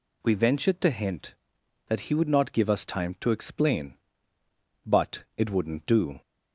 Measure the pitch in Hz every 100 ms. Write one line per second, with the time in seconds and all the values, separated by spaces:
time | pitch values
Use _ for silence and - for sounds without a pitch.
0 | _ _ 120 101 113 139 - 180 170 120
1 | 101 85 - _ _ _ _ _ _ 110
2 | - 151 156 147 139 - 104 101 - 95
3 | 87 90 120 110 - - 151 98 71 -
4 | _ _ _ _ _ _ _ _ 107 101
5 | 78 - - - 110 95 78 80 - 113
6 | 78 67 _ _ _